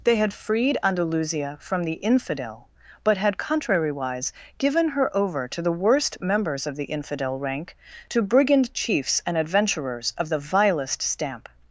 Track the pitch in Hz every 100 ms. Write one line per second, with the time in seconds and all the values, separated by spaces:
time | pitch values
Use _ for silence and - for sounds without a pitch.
0 | - 226 214 - - 220 262 - 190 185
1 | 170 160 156 156 143 147 - 180 165 160
2 | 208 254 - 143 117 110 - _ - -
3 | 214 196 208 202 - 311 - 185 156 143
4 | 131 127 - - - _ 277 311 330 277
5 | 262 196 202 151 123 - 170 170 196 277
6 | - - 185 208 190 139 151 143 143 151
7 | 139 143 135 131 139 135 170 - - -
8 | - 233 196 247 285 277 247 - - 170
9 | - - - 170 160 190 208 - 135 120
10 | 117 - 156 156 143 185 208 165 131 -
11 | - - 151 120 - _ _